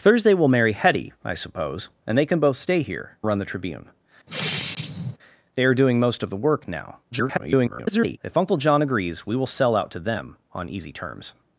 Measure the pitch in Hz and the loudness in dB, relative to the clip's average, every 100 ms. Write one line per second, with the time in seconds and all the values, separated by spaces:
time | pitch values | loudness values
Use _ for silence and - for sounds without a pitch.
0 | 202 233 214 190 147 123 113 104 - 107 | 6 6 6 6 6 6 4 4 2 2
1 | 58 _ - 87 - 90 76 78 - _ | -6 _ -6 -6 -6 -6 -6 -6 -10 _
2 | - 117 151 175 147 127 - 180 123 71 | -2 0 2 2 2 2 0 0 -2 -8
3 | - _ 110 101 92 98 90 69 - _ | -10 _ -2 -2 -2 -6 -8 -10 -16 _
4 | _ _ - - - - - - - - | _ _ -12 -6 -4 -4 -6 -8 -10 -8
5 | - - - _ _ - 127 127 135 120 | -10 -10 -20 _ _ 2 4 6 4 4
6 | 120 - 101 98 139 147 - 82 - - | 2 0 -6 -2 -2 -2 -4 -10 -10 -20
7 | _ 120 135 - - 135 123 - - 208 | _ -4 -4 -4 0 2 2 -2 -4 0
8 | 214 - 107 160 - 175 147 147 147 120 | -2 -4 -4 -2 0 0 2 2 2 0
9 | 87 80 - 123 131 - 127 107 - 92 | -2 -6 -4 -4 -2 0 2 2 -2 -6
10 | 90 104 64 - _ 95 90 95 76 - | -4 -6 -8 -18 _ -10 -8 -8 -10 -12
11 | 82 52 - _ _ | -12 -12 -16 _ _